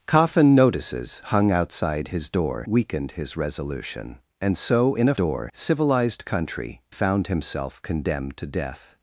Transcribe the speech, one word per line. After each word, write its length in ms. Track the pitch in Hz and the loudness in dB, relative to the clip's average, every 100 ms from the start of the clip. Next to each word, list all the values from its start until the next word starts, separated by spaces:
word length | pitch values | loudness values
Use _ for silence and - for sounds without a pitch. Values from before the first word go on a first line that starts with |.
| - | 4
Coffin 460 | 160 165 180 147 | 4 4 6 8
notices 640 | 135 127 80 - 62 62 - | 8 6 4 -6 -8 -8 -14
hung 260 | - 104 104 | 0 2 4
outside 580 | 90 85 - 82 76 73 | 2 0 -2 -2 -2 -4
his 200 | 87 76 | -6 -4
door 340 | 92 76 58 58 | -2 -2 -4 -2
weakened 460 | 113 - 76 69 | -2 0 -4 -6
his 240 | - 73 80 | -6 -8 -4
resolution, 800 | 73 71 73 69 - 60 55 62 _ _ | -4 -4 -6 -6 -8 -12 -12 -16 _ _
and 180 | 98 90 | -2 -2
so 360 | - 120 127 | 0 2 2
in 140 | 127 120 | 2 2
a 60 | |
door, 340 | 139 87 64 57 | 2 0 -2 -6
civilized 720 | - - 151 151 127 120 - | -8 -2 0 2 2 0 -4
country 580 | - 95 80 - 58 - _ | -4 -4 -4 -6 -10 -12 _
found 380 | - 98 98 87 | -2 0 2 0
himself 560 | 87 76 76 67 - | -2 -2 -6 -8 -10
condemned 540 | - 80 78 71 67 - | -6 -2 -2 -4 -6 -10
to 100 | 73 | -8
death. 480 | 67 67 65 - _ | -6 -6 -10 -20 _